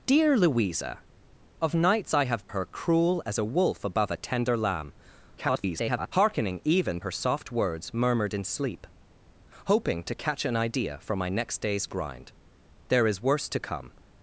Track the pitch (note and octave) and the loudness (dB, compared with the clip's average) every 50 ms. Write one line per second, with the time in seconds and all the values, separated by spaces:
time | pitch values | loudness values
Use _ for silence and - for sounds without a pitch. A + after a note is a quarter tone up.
0 | - - C4+ D4+ D#4+ D4+ C#4+ A3+ F#3 E3 B2+ A#2 G#2+ F#2 E2 - C#2 B1+ A#1+ - | 2 4 4 6 6 6 6 6 4 4 4 4 2 2 0 -4 -4 -6 -8 -10
1 | - - - - - - - - - - _ - E3 D3+ E3+ E3 E3 F3+ G#3+ A3+ | -16 -20 -20 -20 -20 -20 -20 -20 -20 -20 _ -2 -2 0 2 4 4 4 4 2
2 | - - - D3 C3+ B2 B2 G#2 - - - G2 F#2 - - - - - E3 E3 | 0 0 0 2 2 2 0 -4 -4 -4 -4 -4 -4 -4 -6 -6 0 2 4 4
3 | E3+ E3+ F#3 F3 - A2 G2+ - G#2+ G#2+ B2+ E3 F#3 C#3 F2+ - - G2+ E2+ G#2+ | 4 4 2 0 -2 -4 -2 -2 -2 0 2 2 2 2 0 -2 -6 -2 0 0
4 | G#2+ - F2 - - - C3 A#2+ A#2+ B2 A#2+ A2+ A2 G2+ F2+ D#2+ D2+ C#2+ - - | 0 0 -2 -6 -4 -4 -2 0 2 2 2 2 0 0 -2 -2 -6 -10 -14 -18
5 | - - - - - - - - - C#3+ B2+ - - F#2 E2+ - A#2+ A2+ B2+ G2+ | -20 -20 -20 -20 -20 -20 -18 -6 -2 -2 -2 0 -2 -4 -2 -2 -2 -2 -2 -2
6 | - - - F#3 G3+ G#3+ - D#3 A#2 G2 F#2 - - D3+ E3 F#3+ D3 G#2+ F2 F2 | -4 -2 2 2 2 2 2 0 -2 -2 -2 -2 0 0 0 2 2 0 -4 -2
7 | - F#2+ - - - B2+ C3+ D3+ - - B2 A#2 G#2 F2+ D#2+ E2 - - - A#2 | -4 -6 -6 -2 -2 -2 -2 -2 -6 -4 -2 0 0 0 -2 -6 -8 -6 -2 0
8 | B2 B2 A#2+ A#2 G#2+ G2 G#2 G2+ F#2+ - - - C#3+ B2+ F2 - - - - - | 2 2 2 2 0 0 -2 -4 -4 -6 -6 -4 -4 -4 -4 -8 -14 -20 -20 -20
9 | - - - - - - - - - - - - - - G3+ G#3+ - D3+ F#2 E2+ | -20 -20 -20 -20 -20 -20 -20 -20 -20 -20 -20 -10 0 2 2 2 2 0 -2 -2
10 | F2 - A#2+ - - D#3 C#3+ - - C3+ A#2 A2+ A2+ A#2 - C3+ G#2+ D2+ C#2+ C#2+ | -4 -6 -8 -4 -4 -4 -4 -2 -2 0 0 0 0 0 0 -2 -2 -2 -6 -10
11 | - - G#2 F#2+ F#2 F2+ F#2 G#2+ A#2 - - - - G#2+ G2+ G2 - - - F#2 | -6 -4 -2 -2 0 0 0 -2 -2 -4 -6 -4 -2 -2 -2 -2 -4 -4 -6 -6
12 | D#2+ C#2+ B1+ B1+ B1+ - - - - - - - - - - - - - C3 B2 | -6 -6 -8 -12 -16 -20 -20 -20 -20 -20 -20 -20 -20 -20 -20 -20 -2 0 2 4
13 | A2+ A2 G#2 F2+ A2+ C3 C#3+ C#3+ - - - - - - E2+ C#2 B1+ B1+ - - | 4 2 2 2 2 0 0 0 -2 -4 -6 -6 -4 -4 -8 -8 -8 -14 -18 -20
14 | - - - - | -20 -20 -20 -20